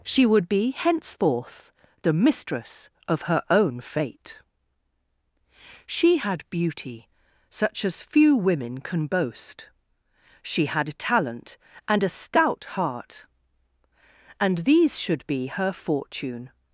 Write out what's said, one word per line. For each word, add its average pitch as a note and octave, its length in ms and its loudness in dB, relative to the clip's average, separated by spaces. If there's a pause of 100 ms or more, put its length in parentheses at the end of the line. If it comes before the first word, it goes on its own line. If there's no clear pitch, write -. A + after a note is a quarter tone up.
She - 220 4
would G#3+ 240 4
be G#3+ 220 0
henceforth - 1000 -2 (300)
the D#3+ 120 2
mistress D#3 760 0 (180)
of D#3+ 160 -2
her E3 260 0
own E3 320 2
fate. - 580 -8 (1500)
She E4+ 320 2
had G3+ 320 -4
beauty D3 580 -4 (420)
such - 360 -2
as - 180 -2
few D4+ 340 4
women C#3 440 0
can D#3 280 -2
boast - 600 -4 (720)
she - 240 -2
had D3 320 -4
talent D3 600 -2 (300)
and G#3+ 160 2
a F#3+ 40 0
stout - 560 0 (120)
heart; C#3 500 -6 (1120)
and F#3+ 180 2
these D4 400 4
should - 280 -2
be C3 220 -4
her F#3+ 240 -4
fortune. C3 760 -6 (240)